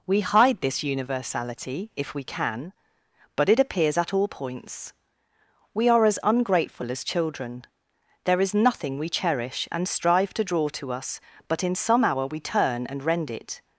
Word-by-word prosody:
We 195 +2 +3
hide 215 +4 +5
this 135 0 -1
universality 135 - -4
if 140 +1 -6
we 140 - -5
can, 130 +5 -4 0.6
but - - +3
it 225 - +7
appears 170 - +2
at 175 +3 0
all 195 +1 +2
points. 125 -7 -9 0.8
We 225 +3 +3
are 235 -2 +6
as 210 - +3
ungrateful 195 - +1
as 125 0 -5
children. 135 -8 -3 0.6
There 180 0 +3
is 195 +1 +1
nothing 205 - +2
we 155 +2 -3
cherish 135 -8 -1
and 170 +2 -2
strive 185 +2 +2
to 220 - 0
draw 170 -5 0
to 140 -2 -8
us 125 +2 -5 0.3
but 165 +2 -1
in 180 0 0
some 230 +6 +3
hour 135 0 +1
we 155 +3 -7
turn 125 -4 0
and 135 +1 -8
rend 165 -2 0
it. 115 - -8
165 Hz, 170 wpm, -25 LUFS, 135-195 Hz, 0.8 s, it